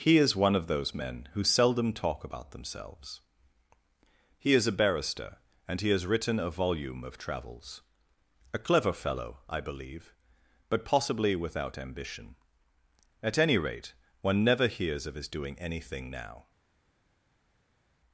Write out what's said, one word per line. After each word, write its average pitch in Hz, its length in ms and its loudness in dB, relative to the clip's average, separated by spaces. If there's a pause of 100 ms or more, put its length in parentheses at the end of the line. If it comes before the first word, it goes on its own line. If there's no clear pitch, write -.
He 160 160 8
is 131 180 6
one 98 200 6
of 87 100 2
those 73 300 -2
men 64 380 -6
who 101 100 -2
seldom 120 500 4
talk 80 300 -2
about - 300 -12
themselves. - 680 -14 (1160)
He 139 160 4
is 117 100 4
a 117 60 2
barrister, 90 680 -2 (300)
and 90 120 -4
he 104 120 2
has 90 160 2
written 113 320 0
a 87 100 -2
volume 80 540 -2
of 64 160 -12
travels. 60 640 -10 (680)
A - 60 -6
clever 123 360 2
fellow, 64 540 -6
I 78 140 -4
believe, 69 540 -12 (540)
but 113 160 -2
possibly 110 500 2
without 78 420 -4
ambition. 65 560 -10 (880)
At 110 160 -2
any 151 220 4
rate, 60 340 -4 (280)
one 98 220 4
never 123 220 4
hears 78 400 -2
of 73 80 -6
his 71 140 -8
doing 71 320 -6
anything 78 500 -8
now." 58 360 -12 (1700)